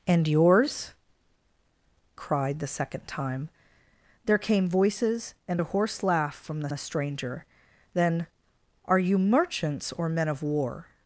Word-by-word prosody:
"And 170 -3 +4
yours?" 175 - +5 1.2
cried 140 0 -2
the 145 - -4
second 140 0 -6
time. 135 +1 -5 0.8
There 210 0 +5
came 205 -3 +2
voices 210 +5 +1
and 175 -1 -1
a 175 - +1
hoarse 205 +5 -2
laugh 160 -6 +1
from 155 -1 -8
the 145 -1 -5
the 145 0 -5
stranger, 140 -4 -5 0.5
then, 170 -1 +1 0.6
"Are 185 0 +4
you 190 +2 +2
merchants 195 - +1
or 170 -1 -3
men 160 -1 0
of 150 0 -4
war?" 150 -4 -3
165 Hz, 135 wpm, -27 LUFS, 145-195 Hz, 1.2 s, yours